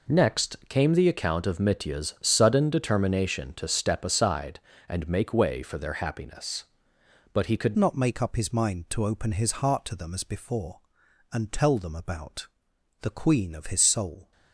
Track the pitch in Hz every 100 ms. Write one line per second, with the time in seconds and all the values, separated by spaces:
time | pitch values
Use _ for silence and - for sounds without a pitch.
0 | - 180 120 - - - - 135 147 170
1 | 180 - 85 82 98 87 101 98 - 71
2 | 80 - - - 113 135 151 160 - 104
3 | 98 95 95 - 67 - - - - 82
4 | 90 - 110 76 71 - _ - - 87
5 | 73 90 113 117 87 64 65 76 73 -
6 | 80 - 76 - - - - _ _ _
7 | _ _ _ 101 98 110 117 107 196 131
8 | 127 - 120 - 107 117 110 90 - -
9 | 107 110 - 95 113 - 139 135 - 87
10 | 82 92 - 101 - 120 82 - _ _
11 | _ _ _ 117 107 - 147 123 90 80
12 | - 82 73 - - _ _ _ _ _
13 | - - 160 143 90 78 - - - -
14 | 95 95 - _ _